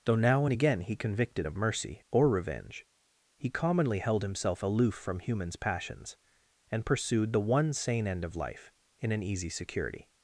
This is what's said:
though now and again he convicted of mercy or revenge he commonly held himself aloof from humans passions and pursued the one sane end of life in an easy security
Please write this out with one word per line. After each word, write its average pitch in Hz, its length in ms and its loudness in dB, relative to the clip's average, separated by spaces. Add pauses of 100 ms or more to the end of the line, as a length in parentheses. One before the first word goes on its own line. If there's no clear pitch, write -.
though 117 100 4
now 127 300 4
and 143 100 2
again 123 300 4
he 104 140 -4
convicted 104 520 -2
of 76 100 -4
mercy - 560 -2
or 139 180 6
revenge 80 560 -2 (520)
he 127 120 -4
commonly 160 500 2
held 107 240 0
himself 95 400 -2
aloof 107 320 4
from 92 240 -4
humans 92 380 -4
passions - 600 -6 (540)
and 113 140 -2
pursued 113 480 0
the 107 80 2
one 139 320 2
sane 117 340 -2
end 90 180 -2
of 82 100 -8
life 71 380 -8 (260)
in 113 120 -2
an 107 120 0
easy 90 260 -4
security - 600 -6 (160)